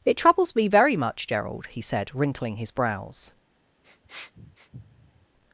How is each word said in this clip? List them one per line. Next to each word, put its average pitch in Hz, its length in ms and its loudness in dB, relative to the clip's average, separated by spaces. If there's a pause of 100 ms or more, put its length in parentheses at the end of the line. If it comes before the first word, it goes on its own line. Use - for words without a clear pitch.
"It 247 140 2
troubles 349 380 4
me 220 120 2
very 214 300 6
much, 120 300 -2
Gerald," 113 400 -4
he - 140 -10
said, 104 340 -2
wrinkling 131 420 -4
his 113 140 -6
brows. 107 640 -4 (2250)